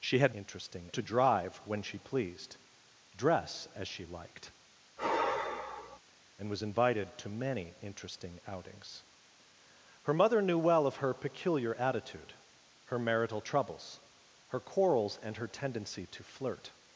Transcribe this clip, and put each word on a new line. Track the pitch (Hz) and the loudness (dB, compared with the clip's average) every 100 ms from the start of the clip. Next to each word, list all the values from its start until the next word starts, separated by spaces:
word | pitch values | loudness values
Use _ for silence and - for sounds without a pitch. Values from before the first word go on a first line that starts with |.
She | - 131 | 4 6
had | 135 | 6
interesting | 107 98 92 - 92 87 | 4 -10 -12 -12 -12 -6
to | 127 | -6
drive | 107 117 131 104 90 - | 2 6 6 6 2 -8
when | 104 104 | -4 -4
she | 95 101 | -4 -10
pleased, | - 135 95 90 - - - - - - - 92 | -4 -2 -2 -6 -16 -18 -20 -20 -20 -20 -20 0
dress | 135 151 82 - - | 4 4 2 -10 -12
as | 104 95 | -10 -8
she | - | -8
liked, | 85 87 82 - - - - - - - - - 539 523 - - - - - - - - - - | -10 -12 -12 -16 -18 -20 -20 -20 -20 -6 -2 0 0 -2 -4 -8 -10 -12 -14 -20 -20 -20 -20 -10
and | 104 | -6
was | 104 | -4
invited | 107 101 123 110 92 - | -2 2 4 2 -4 -8
to | 107 | -10
many | 107 135 123 85 - | -6 -4 -4 -6 -12
interesting | 107 95 92 - 90 87 - | -12 -12 -12 -12 -12 -12 -12
outings. | 95 95 98 - - - - - - - - - - - - | -12 -12 -18 -16 -18 -20 -20 -20 -20 -20 -20 -20 -20 -20 -8
Her | - | -2
mother | 156 214 226 | 6 6 6
knew | 196 170 | 4 4
well | 165 165 139 | 6 6 6
of | - | 2
her | 135 | -2
peculiar | 123 143 - 185 156 117 | 0 -6 -2 0 2 0
attitude, | 113 127 120 - 80 76 - - - - - - | 0 0 0 -6 -16 -16 -20 -20 -20 -20 -20 -4
her | 123 | 0
marital | 117 113 113 110 | 2 4 2 -2
troubles, | - 143 113 76 - - - - - - - | 0 0 0 -6 -14 -18 -20 -20 -20 -20 -6
her | 127 | -6
quarrels | - - 190 131 104 - | -2 2 6 6 2 -2
and | 110 107 | -8 -6
her | 113 | -8
tendency | - 139 117 104 - 90 | -4 -4 -4 -6 -8 -10
to | - | -12
flirt. | - - 131 85 - - - | -16 -6 -6 -6 -10 -20 -20